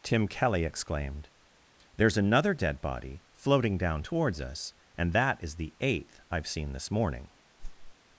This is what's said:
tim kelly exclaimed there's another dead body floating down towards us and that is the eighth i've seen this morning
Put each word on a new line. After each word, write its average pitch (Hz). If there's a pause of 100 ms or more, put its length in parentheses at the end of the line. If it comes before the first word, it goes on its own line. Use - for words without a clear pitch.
tim 110
kelly 101
exclaimed 73 (680)
there's 107
another 120
dead 76
body 65 (120)
floating 120
down 82
towards 135
us 65 (220)
and 85
that 123
is 80
the 80
eighth 117 (100)
i've 82
seen 73
this 65
morning 78 (880)